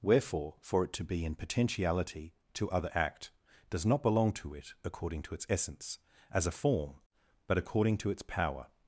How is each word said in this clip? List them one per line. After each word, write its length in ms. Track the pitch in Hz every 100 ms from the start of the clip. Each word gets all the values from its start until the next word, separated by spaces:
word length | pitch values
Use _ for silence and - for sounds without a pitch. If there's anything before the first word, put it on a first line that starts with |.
Wherefore, 540 | 95 120 - 82 76 -
for 220 | - 92
it 100 | 92
to 100 | -
be 200 | 80 87
in 120 | 80
potentiality 960 | 78 87 - 120 - 87 87 90 - 80 _ _
to 160 | - 104
other 200 | 92 80
act, 360 | 85 76 - - _ _ - _
does 160 | 87
not 180 | 95 143
belong 300 | 117 107 110
to 220 | - 76
it 200 | 73 - -
according 380 | 87 - 85 78
to 120 | -
its 100 | - -
essence, 500 | 98 - 69 - - _ _ _
as 160 | 98 85
a 40 |
form, 460 | - 143 107 73 73 _ _ _ _ -
but 120 | 90
according 380 | - 110 110 107
to 120 | 104
its 120 | 98
power. 460 | - - 82 67 62 _